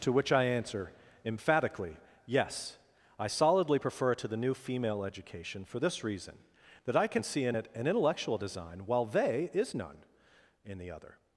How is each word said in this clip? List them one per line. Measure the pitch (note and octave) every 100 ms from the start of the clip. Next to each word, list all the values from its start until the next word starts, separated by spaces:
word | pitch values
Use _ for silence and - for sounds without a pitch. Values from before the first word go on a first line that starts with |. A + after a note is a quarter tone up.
To | C#3
which | B2+ C3+
I | C#3
answer, | B2+ B2 A2 G2+ F2+ - - -
"Emphatically, | A2+ A2 - D#3 B2+ - F2+ D#2 - -
yes." | - C3 - - - - _ _ _ -
I | G#2+
solidly | - D#3 F#3+ D#3+ C#3
prefer | C3+ - B2+
it | A#2
to | A2
the | A2
new | B2
female | C3 - B2+ A#2 G#2
education, | G2 G2 - F2+ E2+ G2+
for | F#2 A#2+
this | E3+ -
reason, | A2+ G2 F2+ - - _ - -
that | - C3
I | A3
can | D#3+
see | - D3+ B2
in |
it | A2+ -
an | A#2 C3
intellectual | A3+ D3+ D#3 - G#2+
design, | G2+ F#2 E2+ F2 G2
while | B2
they | A2+ E3 C4 A#2+ F3
is | F3+ B3+
none | C3 E2 C#2+ - _ _ _ _ _
in | G2+ F#2+
the | F2+
other. | D#2+ - - _